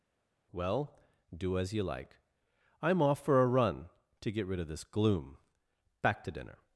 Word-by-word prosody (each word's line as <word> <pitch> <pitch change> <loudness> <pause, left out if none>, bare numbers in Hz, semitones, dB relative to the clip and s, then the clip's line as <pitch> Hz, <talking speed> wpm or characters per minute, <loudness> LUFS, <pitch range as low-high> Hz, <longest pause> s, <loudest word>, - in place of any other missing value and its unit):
"Well, 115 +12 -3 0.4
do 95 0 -2
as 95 +3 -3
you 105 -1 0
like. 90 - -8 0.6
I'm 175 +2 +3
off 145 0 +3
for 140 -3 +6
a 130 - +6
run, 120 -6 +2 0.3
to 115 - -3
get 110 -2 -3
rid 95 -1 -3
of 80 - -8
this 80 - -9
gloom. 95 -11 0 0.6
Back - - +2
to - - -7
dinner." - - -13
105 Hz, 170 wpm, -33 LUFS, 90-130 Hz, 0.6 s, for